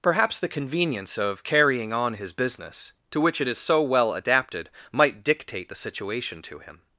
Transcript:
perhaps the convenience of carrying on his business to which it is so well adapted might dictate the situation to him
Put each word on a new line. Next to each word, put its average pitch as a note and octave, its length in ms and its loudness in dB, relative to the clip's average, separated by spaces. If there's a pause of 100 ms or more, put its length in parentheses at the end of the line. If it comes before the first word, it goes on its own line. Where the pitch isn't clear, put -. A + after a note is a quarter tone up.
perhaps G#3 380 2
the - 80 -2
convenience C#3+ 680 -4
of G2+ 260 -2
carrying C3 500 2
on A#2 220 -2
his G2 180 -10
business - 600 -6 (180)
to D3+ 100 0
which D#3+ 180 2
it C3+ 80 0
is A#2+ 100 -2
so D#3+ 240 2
well B2+ 320 4
adapted F#2+ 560 0 (220)
might B2+ 320 2
dictate A2+ 460 -2
the G2 80 -12
situation G#2+ 680 -6
to D2+ 160 -14
him D#2 220 -18 (160)